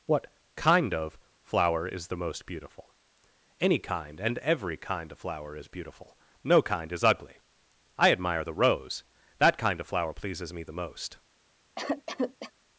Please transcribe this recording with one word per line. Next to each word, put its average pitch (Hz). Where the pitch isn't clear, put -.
"What -
(kind 156
of)" 80
flower 87
is 85
the 90
most 85
beautiful? -
"Any 175
kind" 80
and 117
"every 123
kind" 85
of -
flower 76
is 73
beautiful, -
"no 156
kind" 82
is 87
ugly. -
I 175
admire 90
the 80
rose, 101
"that 156
kind 95
of" 87
flower 85
pleases 90
me 85
the 80
most. -